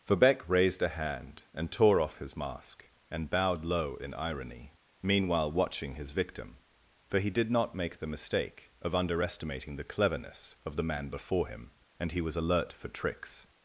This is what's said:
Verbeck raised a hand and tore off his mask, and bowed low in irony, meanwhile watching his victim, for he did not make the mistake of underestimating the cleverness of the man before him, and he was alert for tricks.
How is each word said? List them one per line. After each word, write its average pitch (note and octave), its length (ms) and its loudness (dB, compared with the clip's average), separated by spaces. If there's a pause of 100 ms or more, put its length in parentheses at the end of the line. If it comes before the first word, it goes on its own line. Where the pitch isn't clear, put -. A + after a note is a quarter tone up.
Verbeck B2+ 400 6
raised F2+ 340 6
a F2 80 2
hand C#2+ 540 -6 (100)
and E2 180 -4
tore G#2 300 6
off D2+ 160 -2
his - 180 -10
mask, C#2 500 -8 (240)
and D#2+ 200 -4
bowed F2+ 340 2
low E2 320 0
in C#2 180 -8
irony, C2 600 -8 (300)
meanwhile F2+ 480 4
watching D#2 440 0
his C#2+ 180 -8
victim, C2 460 -4 (520)
for G2 100 2
he G2+ 100 0
did A2+ 220 2
not A#2 240 2
make F2 240 -4
the D#2 80 -6
mistake D2+ 640 -4 (100)
of F2 140 -2
underestimating E2+ 800 -2
the C#2+ 80 -8
cleverness - 720 -2 (100)
of D2+ 100 -6
the E2 80 0
man D2 260 -2
before D2+ 380 -2
him, A1+ 260 -12 (280)
and E2+ 120 -2
he F2 100 -2
was D#2+ 140 -2
alert E2 380 2
for - 140 -12
tricks. - 600 -8 (160)